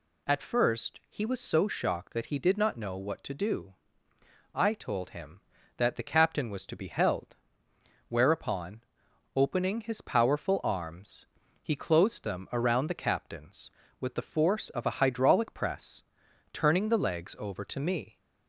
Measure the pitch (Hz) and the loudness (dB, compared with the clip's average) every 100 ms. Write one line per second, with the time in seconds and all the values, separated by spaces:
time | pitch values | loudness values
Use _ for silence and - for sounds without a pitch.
0 | _ _ - 143 - 240 156 113 - - | _ _ -2 -2 0 2 2 2 -4 -8
1 | _ - 214 254 - 160 202 - 107 87 | _ -6 -4 -2 2 2 2 0 -2 -2
2 | - 117 - 143 175 196 214 - 104 95 | -4 -6 -4 0 0 2 0 0 -6 -4
3 | 98 98 - 143 208 131 95 - _ _ | -4 -6 -8 -4 -2 -2 -6 -20 _ _
4 | _ _ _ _ _ 131 185 220 - 98 | _ _ _ _ _ 0 0 0 -4 -4
5 | 92 87 73 80 _ _ _ - 120 - | -4 -8 -12 -16 _ _ _ 0 0 0
6 | - 160 160 - 120 98 - - 90 - | 0 2 2 2 -4 -6 -8 -10 -8 0
7 | 180 104 - - _ _ _ _ _ _ | 2 0 -6 -20 _ _ _ _ _ _
8 | _ 117 131 160 - 95 87 110 _ _ | _ 2 4 2 0 -2 -4 -12 _ _
9 | _ _ _ - 139 180 185 220 226 220 | _ _ _ 2 2 2 0 -2 -6 -8
10 | - 123 123 143 - 190 117 95 82 85 | 0 4 4 2 0 0 0 -2 -4 -10
11 | 101 - - _ _ _ - 147 - 160 | -10 -10 -12 _ _ _ -4 -4 4 4
12 | 214 - 110 92 92 120 120 120 156 175 | 4 2 -6 -6 -4 0 2 2 0 -2
13 | 117 90 _ 82 78 - - _ _ _ | -2 -2 _ -12 -10 -10 -10 _ _ _
14 | 127 - - 151 160 208 - 127 117 - | -4 -4 -2 2 2 2 -2 -2 -4 2
15 | 135 123 131 180 233 - 92 - - - | 0 4 4 4 2 -4 -4 -4 -10 -14
16 | _ _ _ _ _ - 151 170 214 220 | _ _ _ _ _ 0 2 2 2 2
17 | 117 87 87 - 104 95 101 131 151 175 | 2 -2 -8 -6 -6 -6 -6 -4 -2 -4
18 | 98 _ _ _ | -6 _ _ _